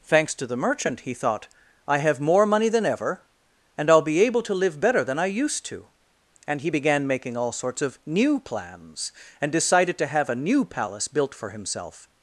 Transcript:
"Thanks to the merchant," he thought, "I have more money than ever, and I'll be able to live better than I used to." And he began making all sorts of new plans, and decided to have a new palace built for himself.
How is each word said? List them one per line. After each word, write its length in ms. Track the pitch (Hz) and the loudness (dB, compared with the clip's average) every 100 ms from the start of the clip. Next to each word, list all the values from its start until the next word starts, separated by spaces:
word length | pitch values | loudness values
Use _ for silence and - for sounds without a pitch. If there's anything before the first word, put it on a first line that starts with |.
"Thanks 300 | - 156 156 | 4 2 2
to 120 | - 120 | -6 -6
the 100 | 123 | -4
merchant," 440 | 196 285 165 123 | -2 -2 -4 -6
he 120 | - | -10
thought, 340 | 120 123 107 - _ _ _ - | -4 -2 -2 -8 _ _ _ -2
"I 120 | 143 | 0
have 200 | 156 131 | 2 0
more 280 | 143 185 214 | 2 4 4
money 220 | 214 220 | 2 2
than 180 | 226 185 | 0 0
ever, 340 | 110 117 180 _ _ _ _ _ - | -2 -4 -6 _ _ _ _ _ -4
and 100 | 151 | 6
I'll 140 | 160 | 6
be 180 | 151 156 | 6 4
able 200 | 240 233 | 4 2
to 100 | 226 | -2
live 260 | 190 185 147 | 0 0 2
better 240 | 208 240 | 2 2
than 160 | 127 139 | 0 -2
I 80 | 190 | -2
used 360 | 202 294 - | -2 -4 -4
to." 240 | - 90 90 _ _ _ _ _ - | -8 -14 -16 _ _ _ _ _ -6
And 140 | 147 | -4
he 100 | 160 | -2
began 360 | 151 143 143 | 0 2 2
making 300 | 139 131 127 | 0 -2 -2
all 160 | 120 120 | -4 -4
sorts 300 | - 127 123 | -4 -6 -4
of 180 | 139 - | -4 -6
new 340 | - 165 277 285 | -4 2 2 0
plans, 720 | - 110 87 90 80 78 - - - _ | -4 -10 -10 -16 -18 -12 -12 -12 -20 _
and 100 | 147 | -2
decided 460 | 156 - 180 180 - | 0 2 4 2 -2
to 100 | 143 | -2
have 220 | 151 139 | 0 -2
a 100 | 120 | -2
new 240 | 156 277 | 0 0
palace 460 | 226 - 104 101 - | 0 -4 -6 -6 -4
built 260 | 147 135 | -2 -2
for 140 | - 107 | -4 -12
himself. 580 | 107 95 104 85 - - _ | -10 -10 -8 -10 -14 -20 _